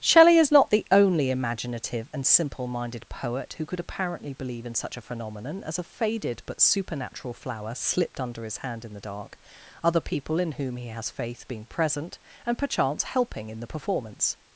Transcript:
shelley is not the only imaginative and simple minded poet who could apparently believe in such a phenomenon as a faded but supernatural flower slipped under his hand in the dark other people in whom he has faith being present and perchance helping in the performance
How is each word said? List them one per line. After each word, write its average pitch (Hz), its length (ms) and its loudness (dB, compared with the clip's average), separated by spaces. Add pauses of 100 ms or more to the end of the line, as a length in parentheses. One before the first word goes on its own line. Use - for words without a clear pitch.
shelley 330 340 10
is 320 140 6
not - 200 8
the 220 200 4
only 180 380 6
imaginative 120 800 -2
and 135 140 -4
simple 143 400 2
minded 120 420 -6
poet 123 520 -4
who 156 80 -4
could 175 120 -4
apparently 175 540 -6
believe 123 320 -6
in 117 80 -6
such - 240 -6
a 117 40 -10
phenomenon 117 640 -8
as - 140 -6
a 175 60 -4
faded 214 640 -4
but - 120 -8
supernatural 135 760 0
flower 113 400 -6
slipped - 440 -2
under 120 240 -6
his 110 140 -8
hand 117 260 -8
in 104 120 -12
the 104 40 -10
dark 104 380 -10 (460)
other 165 180 4
people 160 380 -2
in 175 140 -2
whom 127 240 -4
he 123 100 -8
has 110 240 -8
faith 120 360 -8
being 110 180 -8
present 156 520 -2 (300)
and 240 100 0
perchance 151 460 0
helping 123 460 -2
in 110 100 -8
the 113 80 -8
performance 135 680 -4 (180)